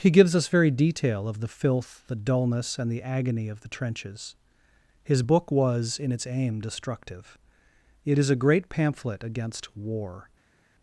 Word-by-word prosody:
He 190 Hz, -, +8 dB
gives 180 Hz, 0 st, +9 dB
us 170 Hz, -6 st, +3 dB
very 170 Hz, -4 st, +5 dB
detail 130 Hz, -7 st, +1 dB
of 110 Hz, -1 st, -7 dB
the 115 Hz, -, -3 dB
filth, 125 Hz, 0 st, -2 dB
the 125 Hz, -, -5 dB
dullness, 120 Hz, +2 st, -1 dB
and 120 Hz, -2 st, -2 dB
the 120 Hz, +2 st, -5 dB
agony 125 Hz, -4 st, -2 dB
of 105 Hz, 0 st, -11 dB
the 120 Hz, -, -18 dB
trenches. 115 Hz, -3 st, -8 dB, 0.7 s
His 140 Hz, -3 st, +2 dB
book 165 Hz, +7 st, +3 dB
was 125 Hz, -3 st, +1 dB
in 140 Hz, -3 st, -3 dB
its 120 Hz, 0 st, -3 dB
aim 125 Hz, -4 st, -3 dB
destructive. 110 Hz, -4 st, -10 dB, 0.7 s
It 145 Hz, -1 st, +2 dB
is 140 Hz, -1 st, +4 dB
a -, -, +6 dB
great 150 Hz, +9 st, +3 dB
pamphlet 130 Hz, -, -2 dB
against 115 Hz, -1 st, -8 dB
war. 105 Hz, -3 st, -8 dB
125 Hz, 165 wpm, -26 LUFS, 115-140 Hz, 0.7 s, gives